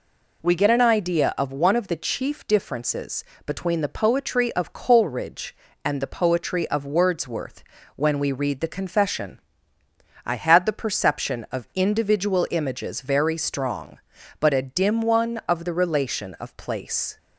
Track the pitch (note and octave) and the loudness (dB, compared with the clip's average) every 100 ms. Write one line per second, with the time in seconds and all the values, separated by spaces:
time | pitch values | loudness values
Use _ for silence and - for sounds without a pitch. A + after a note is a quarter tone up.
0 | _ _ _ _ E3+ F3 G#3 A#3 A#3+ A3 | _ _ _ _ 0 4 4 6 4 2
1 | F3 E3+ C3 - C3+ C3+ E3+ A#3 G3 E3 | 0 2 2 0 -4 2 2 2 -2 -6
2 | - - C4 D4 - G#3 - B2 - A2 | -4 -4 -4 -6 0 0 0 -6 -4 -6
3 | D2 - - - - D3 F3 E3+ D3 - | -8 -12 -14 -14 -8 -4 -2 0 -2 0
4 | A3 C4 - B3 A#3+ - - - - A#3+ | 2 2 0 -2 0 -2 -4 -8 4 6
5 | F3+ B2 F2+ C2+ - _ _ _ C#3+ C#3+ | 6 -2 -6 -8 -14 _ _ _ -4 -2
6 | C3 - F3 E3+ - F3+ E3+ D3 C#3+ D3+ | -4 0 2 2 0 -4 -2 -4 0 2
7 | F3+ E3+ C3 A2 - - - - - - | 2 0 -6 -6 -8 -14 -20 -20 -20 -2
8 | D3+ C#3+ C#3+ C3 C#3+ C#3 D#3+ - F#3+ G#3 | 0 2 0 0 -2 -2 -4 -4 -2 0
9 | G3 - G2 C2 _ _ _ _ _ _ | 0 -2 -8 -12 _ _ _ _ _ _
10 | _ - - A#2+ D#3+ E3+ F#3+ G3+ A3 - | _ -12 -8 -4 6 6 6 -2 -4 2
11 | D#3+ - - A#2+ - B2+ - - F#3+ G#3+ | 0 0 -4 -4 -4 -8 -6 -2 0 0
12 | G3+ G#3 G3+ F#3 - E3 C#3+ A#2+ G2+ F#2+ | 0 0 2 0 0 -2 -2 -4 -8 -8
13 | B2 C#3 D#3 E3 - - C3 F#2 D2+ - | -2 0 0 -2 -6 -4 -4 -4 -10 -18
14 | _ - - - D#3 C3+ C3+ F3+ G3 A3+ | _ -20 -20 0 2 2 -2 0 0 2
15 | A3+ A3+ A#3 A#3 - E3+ E3+ E3+ F3+ D3+ | 2 2 0 -4 -2 -2 -2 0 2 2
16 | C3 - G2 E2+ - - - A2 - - | 0 -6 -8 -10 -12 -10 -6 -6 -6 -6
17 | - - _ | -8 -12 _